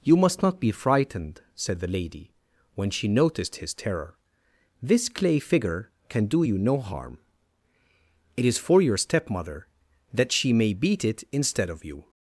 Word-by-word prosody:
'You 160 - +7
must 185 +2 +3
not 190 -2 +2
be 115 -4 +1
frightened,' 130 - -1
said 95 - -4
the 90 - -5
lady, 90 -4 -7 0.4
when 100 0 -3
she 100 +2 -2
noticed 155 +10 +1
his - - -6
terror; - - -7 0.7
'this 240 +2 +3
clay 180 -10 +1
figure 110 - -1 0.2
can 110 -3 0
do 165 +10 +2
you 105 - +1
no 130 +8 +2
harm. 70 - -11 1.2
It 125 - 0
is 120 -1 +3
for 180 +3 +6
your 120 - +2
stepmother, 95 - -2 0.4
that 125 - +1
she 130 - +3
may 110 -3 +3
beat 180 - 0
it 110 0 -2
instead 140 -10 0
of 80 -1 -12
you. 75 -2 -14
120 Hz, 165 wpm, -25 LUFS, 95-160 Hz, 1.2 s, You